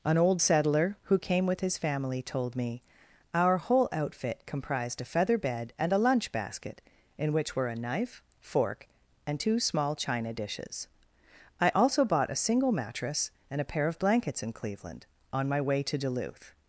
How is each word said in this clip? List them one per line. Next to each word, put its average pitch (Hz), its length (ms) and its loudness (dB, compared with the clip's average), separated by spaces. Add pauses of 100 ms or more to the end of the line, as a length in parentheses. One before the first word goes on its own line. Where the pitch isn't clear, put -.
An 160 140 4
old 175 240 4
settler 151 640 4
who 196 140 4
came 185 260 0
with 185 140 0
his 185 180 -2
family 135 460 -2
told 123 320 -4
me 120 280 -4 (520)
"Our 180 220 4
whole 247 340 2
outfit - 560 -4
comprised 131 540 -4
a 120 40 -4
feather 190 320 0
bed 120 400 -4
and 170 140 0
a 196 80 4
lunch 247 320 2
basket - 500 -6 (360)
in 151 160 -2
which 151 240 -2
were 131 100 0
a 117 80 -4
knife, 123 480 -4 (160)
fork - 480 0 (400)
and 147 140 -4
two 220 200 2
small 151 380 0
china 117 380 -2
dishes. - 520 -8 (760)
I 175 140 4
also 262 280 4
bought 151 260 2
a 135 60 -4
single 254 360 2
mattress 127 580 -4 (180)
and 143 120 -4
a 139 100 -4
pair 151 160 0
of 165 140 -4
blankets 202 420 2
in 113 100 -6
Cleveland 95 540 -8 (260)
on 135 160 0
my 143 120 0
way 139 240 0
to - 120 -4
Duluth. 127 580 -4 (140)